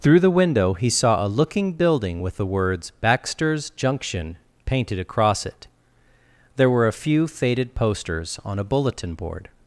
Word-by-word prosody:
Through 160 +4 +7
the 190 0 +6
window 165 - +3
he 120 +6 -1
saw 115 -2 +3
a 100 - -1
looking 160 - 0
building 135 - 0
with 95 0 -6
the 105 - -3
words 95 -2 -2
BAXTER'S 150 +6 0
JUNCTION 95 - -4 0.3
painted 120 - -2
across 105 0 +1
it. - - -12 0.9
There 130 -1 +5
were 120 -2 +4
a 110 - +2
few 155 +5 +1
faded 130 -5 -2
posters 90 -7 -3
on 100 0 -5
a - - -3
bulletin 120 -8 -2
board. - - -10
120 Hz, 160 wpm, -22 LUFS, 95-150 Hz, 0.9 s, Through